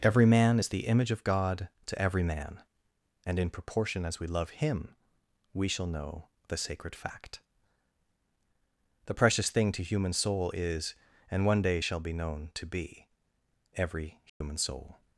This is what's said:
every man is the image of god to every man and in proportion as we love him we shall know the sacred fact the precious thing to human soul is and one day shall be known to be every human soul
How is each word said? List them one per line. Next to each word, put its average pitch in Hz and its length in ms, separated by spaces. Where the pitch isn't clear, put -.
every 110 220
man 117 340
is 107 120
the 98 180
image 117 240
of 110 140
god 95 420
to - 120
every 92 240
man 78 400
and 90 140
in 87 100
proportion 98 560
as 82 160
we 82 60
love 85 240
him 143 440
we 95 140
shall 92 180
know 80 420
the 80 100
sacred - 360
fact - 460
the - 80
precious 110 340
thing 104 240
to 95 100
human 95 300
soul 98 420
is 85 400
and 95 160
one 104 160
day 90 180
shall 82 220
be 82 140
known 80 420
to - 100
be 82 420
every 82 500
human - 340
soul 65 400